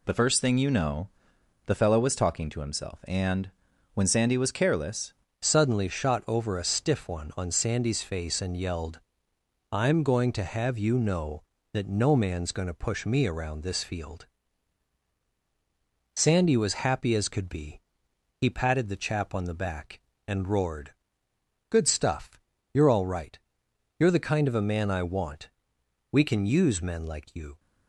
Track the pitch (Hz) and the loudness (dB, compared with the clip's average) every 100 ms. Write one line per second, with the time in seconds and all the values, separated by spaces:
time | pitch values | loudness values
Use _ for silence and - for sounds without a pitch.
0 | - 95 123 - 127 127 139 123 78 73 | -2 2 2 2 2 2 2 2 0 -2
1 | 95 _ _ _ _ _ - 98 107 113 | -8 _ _ _ _ _ -4 2 4 4
2 | 131 - 90 - 78 78 71 76 - - | 2 2 0 0 -8 -6 -8 -8 -10 -14
3 | - 92 92 92 95 _ _ _ _ - | -6 -2 0 -2 -4 _ _ _ _ 0
4 | 92 117 117 127 131 - 185 101 76 113 | 2 2 2 2 -2 0 0 0 -4 -8
5 | - _ _ _ - 151 147 107 95 - | -12 _ _ _ 2 4 4 2 0 -2
6 | 135 120 - 117 110 92 87 - - 143 | 0 0 0 -2 0 -2 -2 -2 -2 -2
7 | - 82 78 - 90 - 113 120 117 107 | -4 -10 -8 -6 -2 -2 0 0 0 -2
8 | - 95 85 - 95 90 92 85 80 78 | -4 -6 -4 -4 -4 -4 -2 -2 -4 -10
9 | _ _ _ _ _ _ _ 101 123 160 | _ _ _ _ _ _ _ 0 2 2
10 | 135 123 123 117 90 113 123 117 104 123 | 4 2 2 0 -4 -2 -2 0 0 2
11 | 107 90 76 76 _ _ _ 107 98 101 | 2 0 -4 -8 _ _ _ -6 -2 2
12 | 127 143 98 90 87 - 92 82 - 101 | 4 4 2 -2 -4 -4 -6 -6 -6 -4
13 | 101 131 113 80 80 76 85 - - 87 | -2 0 0 -2 -6 -6 -6 -6 -6 -10
14 | 73 78 - _ _ _ _ _ _ _ | -10 -16 -20 _ _ _ _ _ _ _
15 | _ _ _ _ _ _ _ _ _ _ | _ _ _ _ _ _ _ _ _ _
16 | _ - 147 175 175 123 101 - 131 131 | _ 0 4 6 6 4 2 0 -2 0
17 | 123 107 101 - 90 80 76 - _ _ | 2 0 0 -4 -6 -10 -12 -16 _ _
18 | _ _ _ _ 127 - 127 131 107 98 | _ _ _ _ -2 0 0 0 -2 -6
19 | - 104 98 98 87 85 92 76 - - | -4 -4 -2 -4 -4 -4 -6 -6 -14 -20
20 | _ _ - 98 92 104 87 76 71 _ | _ _ -6 -4 0 0 0 -4 -14 _
21 | _ _ _ _ _ _ _ 226 - - | _ _ _ _ _ _ _ 2 2 0
22 | 127 - - - _ _ _ 135 151 110 | 0 -2 -10 -20 _ _ _ 4 6 6
23 | 92 90 78 - _ _ _ _ _ _ | 2 -4 -8 -18 _ _ _ _ _ _
24 | 170 175 - 151 143 117 104 107 104 92 | 4 4 2 2 2 2 2 0 0 0
25 | 87 95 82 73 - _ _ _ _ _ | -2 -2 -4 -10 -18 _ _ _ _ _
26 | _ 135 151 107 98 151 175 92 87 85 | _ 0 2 0 2 2 2 0 -4 -6
27 | 80 78 - 85 73 73 _ _ | -8 -10 -12 -14 -14 -16 _ _